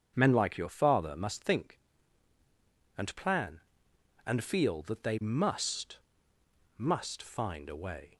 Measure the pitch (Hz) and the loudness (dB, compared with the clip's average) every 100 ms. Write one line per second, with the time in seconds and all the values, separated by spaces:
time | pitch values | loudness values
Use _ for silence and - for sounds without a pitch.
0 | _ - 131 123 98 - 82 - 147 123 | _ 4 6 8 4 0 -8 2 4 4
1 | 80 73 104 - - 160 - - _ _ | 2 -4 -6 -4 -2 -2 -2 -20 _ _
2 | _ _ _ _ _ _ _ _ _ - | _ _ _ _ _ _ _ _ _ -6
3 | 104 - 190 190 92 80 _ _ _ _ | -6 -4 0 0 -2 -10 _ _ _ _
4 | _ _ - 120 - 196 127 80 78 110 | _ _ -4 -4 0 2 2 0 -6 -4
5 | 117 110 107 123 196 - - - - - | -2 -2 0 2 0 0 -4 -4 -10 -16
6 | _ _ _ _ _ _ _ - 127 170 | _ _ _ _ _ _ _ -6 -2 0
7 | - - - - 107 80 73 76 92 80 | -2 -12 -12 -6 -4 -6 -8 -8 -8 -8
8 | 73 | -12